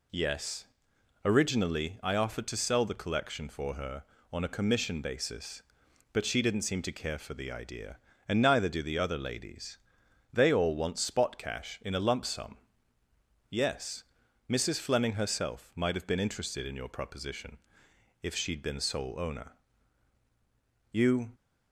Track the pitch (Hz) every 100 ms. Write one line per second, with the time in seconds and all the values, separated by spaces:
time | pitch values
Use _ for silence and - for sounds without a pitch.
0 | _ 87 76 71 - - - _ _ _
1 | _ _ 101 117 151 127 90 80 80 95
2 | 92 101 110 - 113 110 - 123 110 90
3 | 90 78 - - 73 - 69 69 69 69
4 | - _ _ 87 87 - 104 117 - 80
5 | 71 64 - 57 - - _ _ _ _
6 | _ 110 - 123 120 104 - 92 87 -
7 | 80 76 - 65 65 60 60 62 52 -
8 | _ _ - 104 135 135 92 80 76 80
9 | 90 78 67 58 50 50 - - _ _
10 | _ _ _ - 151 120 85 76 82 -
11 | - - - - - 57 - - 98 92
12 | 104 123 - - - - _ _ _ _
13 | _ _ _ _ _ 104 131 - - -
14 | _ _ _ _ - 123 - 151 - 123
15 | 117 101 104 - 80 62 - - 87 90
16 | - 90 104 - - - 67 67 64 -
17 | 67 69 69 - - - _ - - _
18 | _ _ 87 - - 76 73 69 - 73
19 | 65 - 87 67 - _ _ _ _ _
20 | _ _ _ _ _ _ _ _ _ 107
21 | 123 127 117 - _ _ _